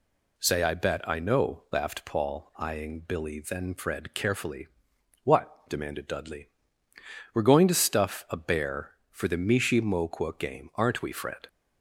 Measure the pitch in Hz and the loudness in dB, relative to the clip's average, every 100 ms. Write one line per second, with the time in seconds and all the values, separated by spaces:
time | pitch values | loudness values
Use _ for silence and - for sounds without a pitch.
0 | _ _ _ _ - 87 85 85 95 80 | _ _ _ _ 0 2 0 2 0 0
1 | - 80 87 131 71 71 _ 73 76 - | -2 -4 0 2 2 -2 _ -2 -2 -8
2 | - - 71 73 - - 80 78 78 80 | -6 -4 -4 -6 -12 -8 -6 -6 -8 -10
3 | 82 90 78 76 76 90 92 90 87 76 | -6 -6 -4 -8 -8 -6 -4 -4 -6 -6
4 | 76 - 104 101 85 69 - _ _ _ | -8 -4 -2 -2 -6 -10 -14 _ _ _
5 | _ _ 120 151 - - _ 73 73 71 | _ _ 2 2 2 -20 _ -6 -4 -8
6 | 71 73 73 73 - _ _ _ _ - | -8 -8 -8 -14 -16 _ _ _ _ -20
7 | - - - 117 110 147 185 175 - 110 | -18 -18 -4 4 8 10 8 4 2 2
8 | 95 - - 85 78 82 71 69 - _ | 2 -2 -8 -10 0 0 0 -6 -10 _
9 | _ - 95 85 95 123 - 117 110 90 | _ -6 -2 0 2 2 4 2 2 0
10 | 82 - 80 - 71 65 80 - 117 - | -2 -4 -6 -4 -8 -8 -12 0 0 0
11 | 67 - - - - _ _ _ | -8 -8 -10 -10 -16 _ _ _